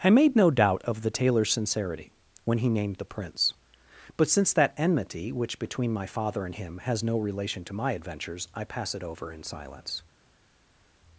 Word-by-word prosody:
I 185 - +7
made 265 +6 +8
no 200 -6 +8
doubt 105 - +4
of 110 -2 -3
the 110 - 0
tailor's 120 -4 +3
sincerity, 100 -8 -2 0.3
when 115 0 +1
he 125 +2 +1
named 105 -3 0
the - - -9
prince: - - 0 0.6
but 155 - +4
since 200 -1 +6
that 150 -5 +5
enmity 145 - 0
which 120 -1 -4
between 120 -3 -2
my 100 -3 -4
father 105 -3 -3
and 90 -1 -8
him 90 0 -10
has 115 +1 -2
no 115 0 +1
relation 100 -2 -4
to - - -11
my - - -1
adventures, 90 +2 -7
I - - -5
pass - - -5
it - - -8
over 80 - -9
in 80 -1 -15
silence. - - -8
110 Hz, 190 wpm, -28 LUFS, 95-125 Hz, 0.6 s, made